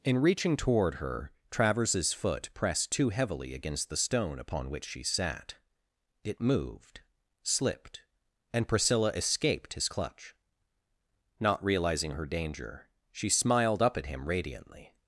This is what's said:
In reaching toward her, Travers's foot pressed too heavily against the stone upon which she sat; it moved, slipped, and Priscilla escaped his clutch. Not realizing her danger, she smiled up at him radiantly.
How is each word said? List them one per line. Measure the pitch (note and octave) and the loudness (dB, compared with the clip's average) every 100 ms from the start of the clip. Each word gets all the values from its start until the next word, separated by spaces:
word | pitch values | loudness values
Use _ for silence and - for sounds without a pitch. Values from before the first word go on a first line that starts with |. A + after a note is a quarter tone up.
In | C#3 B2+ | 2 4
reaching | D#3 G3 F3+ D3 | 4 4 2 2
toward | - A2+ F2+ | 4 4 2
her, | - C2+ B1 - _ _ | 0 -6 -6 -8 _ _
Travers's | - A2 G#2+ A2+ G2 D#2+ | 2 4 4 2 2 0
foot | - G#2 C#2+ - | 0 -2 -2 -6
pressed | - G2 D#2 - | -2 0 0 -2
too | - C3 | 2 2
heavily | G2+ B2+ D2 B1+ | 2 -2 -4 -6
against | C2 D#2 C#2+ - | -6 -4 -4 -4
the | D2+ | -2
stone | - B2 F#2 C2+ | 0 0 0 -6
upon | - D2+ C2 | -6 -4 -4
which | C#2+ | -6
she | - B1+ | -8 -6
sat; | - - F2 - - - _ _ _ _ _ _ | -2 -2 -2 -4 -12 -20 _ _ _ _ _ _
it | G#2+ - | -10 -2
moved, | A#2 B2+ C2 G#1 - - _ _ _ _ | 2 2 0 -10 -18 -20 _ _ _ _
slipped, | - - B2+ - - - _ _ _ _ _ | -2 0 0 -2 -12 -20 _ _ _ _ _
and | A#2+ A2+ | -2 2
Priscilla | A2 - A#2 G#2+ | 2 4 4 2
escaped | - - - D#3 F2 - | 0 -2 0 0 0 -4
his | - - | -6 -4
clutch. | - F2 - - _ _ _ _ _ _ _ _ _ _ _ | -2 -4 -6 -20 _ _ _ _ _ _ _ _ _ _ _
Not | G#2+ G2 | 0 2
realizing | G2 F#2+ E2+ D#2+ D#2 | 2 2 2 0 -2
her | C2+ D2 | -6 -4
danger, | E2 D#2+ - A#1 - - _ _ | -4 -4 -6 -10 -12 -20 _ _
she | - G#2+ | -6 0
smiled | - A#2+ A#2+ A2+ G2+ | 2 4 4 4 4
up | A#2+ - | 2 2
at | D2 | -6
him | C2+ C#2 | -6 -2
radiantly. | F2+ D2 A#1+ - - - _ | -2 -2 -10 -16 -20 -20 _